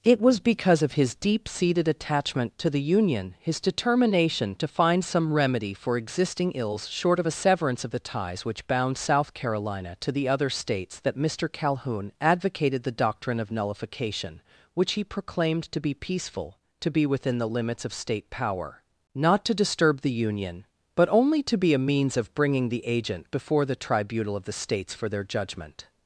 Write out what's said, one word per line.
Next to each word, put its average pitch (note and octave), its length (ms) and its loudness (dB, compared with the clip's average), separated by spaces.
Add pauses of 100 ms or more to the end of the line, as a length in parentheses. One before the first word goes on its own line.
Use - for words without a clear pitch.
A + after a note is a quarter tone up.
It A3+ 160 6
was A#3 200 4
because F#3 420 4
of D3+ 120 2
his C3 200 2
deep G#3 340 0
seated F3 400 2
attachment C#3+ 680 -2
to - 140 0
the C#3+ 100 0
Union, C#3+ 580 2
his - 220 -4
determination F#3 920 2
to D#3+ 120 -4
find F3 380 2
some E3 260 0
remedy B2+ 440 0
for B2 200 -2
existing F3 580 -2
ills G#2+ 360 -4
short F3 300 2
of E3+ 80 0
a D#3+ 60 0
severance E3 520 2
of A#2+ 80 -8
the A#2+ 100 -4
ties F#2 460 -6
which - 220 -6
bound C3 320 0
South D3 340 0
Carolina G#2 680 -4
to - 100 -2
the C3 180 -2
other C3+ 220 0
States, - 480 -6
that - 180 -2
Mister D#3 300 -2
Calhoun B2+ 640 -4 (100)
advocated D#3 640 0
the C3 80 -4
doctrine A#2 480 -2
of G#2+ 100 -4
nullification, G#2 920 -6 (320)
which F3+ 160 0
he G#3 120 -4
proclaimed E3 680 -2
to D#3 100 -4
be C#3+ 140 -2
peaceful, F#2+ 640 -8 (200)
to E3 120 -2
be D3+ 160 2
within C3 320 0
the A2+ 100 -2
limits A#2 340 -4
of A2+ 80 -6
State - 380 -6
power, F#2+ 540 -6 (320)
not E3 300 4
to G#3+ 160 0
disturb D#3 400 2
the C3+ 120 0
Union, G#2 520 -2 (300)
but F3 140 6
only C#4 320 4
to A#3 160 -2
be F3+ 160 4
a C3+ 60 4
means C#3 380 2
of A#2 180 -4
bringing C#3 340 2
the A#2 160 -4
agent A2+ 460 -2
before C#3+ 340 0
the C3 100 -2
tribunal G#2+ 600 -2
of G2 100 -8
the G#2+ 80 -8
States - 400 -4
for A2 160 -6
their G2+ 140 -4
judgment. F#2+ 640 -8 (180)